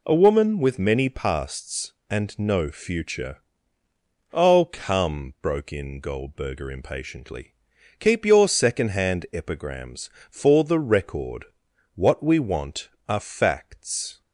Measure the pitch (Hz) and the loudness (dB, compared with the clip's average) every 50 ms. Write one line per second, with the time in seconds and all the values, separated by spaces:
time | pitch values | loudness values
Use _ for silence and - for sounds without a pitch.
0 | _ - 156 165 190 208 214 220 214 220 220 196 135 131 - - 95 104 110 123 | _ 0 4 6 6 6 6 6 2 2 0 0 0 0 0 0 0 2 2 2
1 | 135 131 - - - 104 87 76 67 - - - - - - - - - _ _ | 0 -2 -4 -2 -2 0 0 0 -4 -6 -10 -14 -12 -10 -10 -10 -10 -10 _ _
2 | _ _ 98 104 104 101 - - 104 104 101 90 80 71 - - - - 90 85 | _ _ -4 -4 -4 -4 -6 -4 -2 0 0 0 -2 -4 -8 -12 -8 -6 -6 -6
3 | 78 - - - 62 65 67 _ _ _ _ _ _ _ _ _ _ _ _ _ | -6 -8 -8 -10 -10 -10 -12 _ _ _ _ _ _ _ _ _ _ _ _ _
4 | _ _ _ _ _ _ - 165 175 185 180 180 170 170 - - - - 98 95 | _ _ _ _ _ _ 0 4 6 6 6 6 4 2 -6 -12 -4 -2 0 0
5 | 90 82 76 73 69 67 - _ - 82 73 71 - - 76 73 71 69 67 69 | 0 0 -2 -6 -10 -12 -16 _ -4 -4 -4 -4 -6 -8 -10 -10 -10 -10 -10 -10
6 | - 73 69 65 67 69 - - 71 67 67 69 69 67 67 67 65 - 69 67 | -8 -8 -8 -8 -10 -12 -10 -10 -8 -8 -8 -8 -10 -10 -10 -12 -12 -12 -12 -12
7 | 65 - - 67 - - - 62 - _ _ _ _ _ _ _ _ _ _ _ | -12 -12 -16 -16 -16 -14 -14 -14 -16 _ _ _ _ _ _ _ _ _ _ _
8 | - 214 233 226 - 208 208 208 202 190 - - - 120 - - 120 107 95 98 | 0 0 0 2 4 6 6 6 6 4 2 2 2 2 2 0 -2 -2 0 0
9 | 95 92 92 87 - - - 85 - - 82 73 - 73 67 65 64 62 62 - | 0 0 0 -2 -6 -8 -10 -10 -6 -8 -10 -8 -8 -10 -10 -10 -14 -14 -14 -16
10 | - - _ - - _ _ - - 143 147 156 156 147 170 160 151 117 107 98 | -16 -18 _ -20 -20 _ _ 2 4 6 6 6 4 2 0 0 2 2 2 2
11 | - - - 76 65 64 60 57 - _ _ _ _ _ _ _ _ _ _ - | 2 -2 -8 -8 -8 -8 -10 -12 -16 _ _ _ _ _ _ _ _ _ _ 2
12 | 87 117 151 - 147 151 165 160 131 101 87 76 71 71 - - - _ _ _ | 2 2 2 2 2 2 2 2 2 0 -2 -4 -4 -6 -10 -12 -14 _ _ _
13 | _ - 104 101 - - - - 120 95 69 67 _ _ - _ _ - - - | _ -4 -4 -4 -4 -10 -2 0 2 2 2 -2 _ _ -20 _ _ -10 -10 -8
14 | - - - _ _ _ | -8 -10 -14 _ _ _